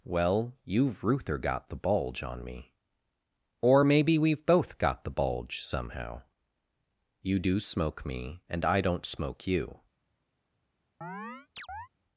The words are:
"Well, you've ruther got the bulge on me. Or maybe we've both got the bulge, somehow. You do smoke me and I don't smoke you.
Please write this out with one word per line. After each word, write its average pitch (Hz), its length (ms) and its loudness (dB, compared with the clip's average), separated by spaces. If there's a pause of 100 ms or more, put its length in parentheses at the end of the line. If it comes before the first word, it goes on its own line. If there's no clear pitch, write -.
"Well, 92 500 0 (100)
you've 113 400 0
ruther 107 340 0
got 64 320 -4
the - 60 -8
bulge 71 480 -2
on 62 200 -8
me. 62 300 -14 (880)
Or 135 220 8
maybe 147 360 6
we've 156 280 2
both 170 320 4
got 69 260 -2
the 71 60 -4
bulge, 64 500 -2
somehow. 58 600 -8 (1000)
You 95 160 2
do 92 220 2
smoke - 460 -2
me 65 420 -8
and 85 160 -4
I 92 160 4
don't 92 240 -2
smoke - 420 -6
you. 87 340 -2 (2250)